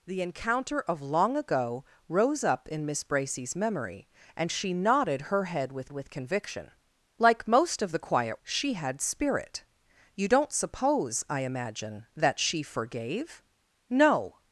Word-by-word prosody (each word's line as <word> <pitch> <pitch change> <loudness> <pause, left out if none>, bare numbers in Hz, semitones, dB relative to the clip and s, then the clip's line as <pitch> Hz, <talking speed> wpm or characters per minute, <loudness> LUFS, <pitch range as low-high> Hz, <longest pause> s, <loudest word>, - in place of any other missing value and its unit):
the 185 +1 -5
encounter 230 - -1
of 170 - -3
long 175 - +2
ago 130 - -2 0.2
rose 230 - +2
up - - +1
in 155 -1 -6
Miss 150 0 -2
Bracy's 135 -2 -2
memory, 205 -2 -4 0.3
and 165 +1 -2
she 190 -3 -1
nodded 205 - +3
her 200 +4 0
head 140 -8 -3
with 130 +1 -10
with 140 -1 -10
conviction. 165 +9 -5 0.5
"Like 230 -1 +6
most 255 +4 +4
of 200 -6 -1
the 165 - 0
quiet 115 -7 -1
she 285 -4 -1
had 135 -5 -5
spirit. 290 -3 -1 0.5
You 200 0 -1
don't 280 +4 +5
suppose, 260 - +1
I 145 -3 -2
imagine, 110 -4 -6
that 155 - +2
she 165 -4 +2
forgave?" 125 - -6 0.5
"No." 295 +4 +5
170 Hz, 150 wpm, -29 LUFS, -, 0.5 s, Like